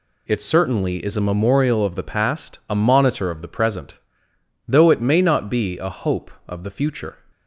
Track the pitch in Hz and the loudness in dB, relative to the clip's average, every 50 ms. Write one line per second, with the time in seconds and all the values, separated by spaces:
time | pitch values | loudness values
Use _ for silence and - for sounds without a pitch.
0 | _ _ _ _ _ - 107 - - - - 165 175 - 127 104 92 92 90 90 | _ _ _ _ _ -4 -2 -2 0 2 2 2 2 2 0 0 0 -2 -2 -4
1 | - 101 95 110 101 101 101 104 107 120 131 139 135 127 117 110 104 98 90 92 | -4 -4 -2 0 0 0 2 2 2 2 4 4 2 2 2 0 0 -2 -2 -6
2 | 85 - - 107 107 117 143 156 - - - - _ - 104 104 107 120 131 139 | -8 -6 -4 -2 -2 -2 -2 -4 -8 -14 -16 -20 _ -4 -2 2 4 4 4 6
3 | 139 131 - - 98 90 85 80 82 85 - - 113 113 104 92 73 - - _ | 4 2 0 0 -4 -4 -4 -6 -10 -12 -4 -2 -2 -2 -2 -6 -10 -12 -20 _
4 | _ _ _ _ _ _ _ _ _ _ _ _ _ - 120 147 165 170 151 101 | _ _ _ _ _ _ _ _ _ _ _ _ _ 2 4 6 6 6 4 4
5 | 117 127 151 180 185 175 151 110 - 104 123 123 110 92 90 - 90 95 - - | 2 0 2 2 2 2 0 0 -2 -2 -2 -2 -2 -2 -4 -6 -6 -8 -8 -4
6 | - 156 127 87 - - - - _ - 87 85 87 98 - - 143 151 - - | -4 -2 -2 -2 -4 -10 -20 -20 _ -10 -10 -8 -8 -12 -6 -4 -4 -4 -4 -8
7 | - 80 - _ _ _ _ _ _ | -12 -12 -14 _ _ _ _ _ _